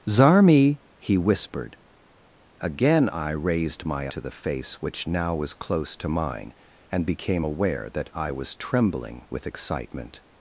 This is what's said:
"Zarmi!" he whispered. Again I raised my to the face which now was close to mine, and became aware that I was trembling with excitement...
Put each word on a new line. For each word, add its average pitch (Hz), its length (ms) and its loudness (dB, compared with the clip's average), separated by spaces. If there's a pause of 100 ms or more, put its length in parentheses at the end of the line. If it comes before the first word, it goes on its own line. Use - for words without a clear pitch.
"Zarmi!" 143 680 8 (180)
he - 180 0
whispered. 87 640 -2 (800)
Again 127 500 2
I 78 200 -6
raised 80 560 -2
my 69 260 -4
to 67 140 -8
the 62 100 -8
face - 440 -8
which - 300 -8
now 85 300 -2
was 76 180 -4
close - 440 -6
to - 100 -8
mine, 73 460 -4 (360)
and 92 160 -2
became 85 400 -2
aware 76 520 -4
that 76 180 -6
I 78 180 -6
was 67 240 -8
trembling 67 760 -2
with 65 160 -8
excitement... - 760 -8 (200)